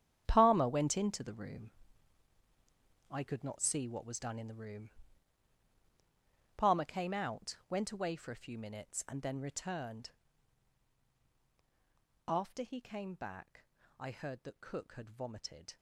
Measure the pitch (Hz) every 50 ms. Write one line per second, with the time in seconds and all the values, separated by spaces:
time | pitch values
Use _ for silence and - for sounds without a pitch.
0 | _ _ _ _ _ - - 220 226 226 226 180 135 123 139 147 147 147 - 190
1 | 202 208 196 - 127 113 104 113 101 101 104 113 113 113 - - - - - -
2 | - _ _ _ _ _ _ - _ _ _ _ _ _ _ _ _ _ _ _
3 | _ _ 139 143 139 - 143 127 - 135 - - - - - 151 127 117 117 110
4 | - 117 117 - - 117 113 113 113 113 110 113 110 107 104 104 107 107 - -
5 | - - - - _ _ _ _ _ _ _ _ _ _ _ _ _ _ _ _
6 | _ _ _ _ _ _ _ _ _ _ _ - 214 202 180 170 151 - - 185
7 | 180 180 196 202 190 127 110 - - - - - - _ 180 190 214 - 220 190
8 | 196 170 170 160 - - 117 - - - 120 113 110 107 107 107 - _ - -
9 | - - - 139 131 135 135 135 135 143 - - - 185 185 165 131 117 113 110
10 | 120 - - _ _ _ _ _ _ _ _ _ _ _ _ _ _ _ _ _
11 | _ _ _ _ _ _ _ _ _ _ _ _ _ _ _ _ _ _ _ _
12 | _ _ _ _ _ - 165 175 196 - - - 247 - 269 247 - - 214 208
13 | 202 190 185 - - 101 92 95 - _ _ - _ _ _ _ - - _ -
14 | 127 135 120 - - 143 131 127 _ 143 - _ - - - 156 - - - 123
15 | 117 110 110 123 127 120 110 104 - - - 76 87 - - _